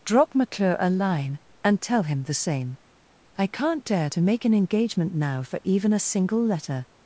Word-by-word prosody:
Drop 255 Hz, +9 st, +4 dB
McClure 205 Hz, -9 st, +1 dB
a 180 Hz, -, +2 dB
line 175 Hz, -7 st, -1 dB, 0.2 s
and 205 Hz, -1 st, +4 dB
tell 235 Hz, +2 st, +1 dB
him 145 Hz, -4 st, -3 dB
the 150 Hz, +3 st, -5 dB
same. 135 Hz, -3 st, -2 dB, 0.6 s
I 195 Hz, -, +2 dB
can't 295 Hz, +7 st, -2 dB
dare 180 Hz, -9 st, 0 dB
to 170 Hz, -, -2 dB
make 220 Hz, +7 st, +2 dB
an 225 Hz, -, +5 dB
engagement 205 Hz, -2 st, +1 dB
now 140 Hz, -4 st, -2 dB
for 125 Hz, -, -7 dB
even 200 Hz, +3 st, +2 dB
a 210 Hz, -, +2 dB
single 205 Hz, +3 st, +1 dB
letter. 150 Hz, -, -3 dB
190 Hz, 185 wpm, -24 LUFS, 150-215 Hz, 0.6 s, an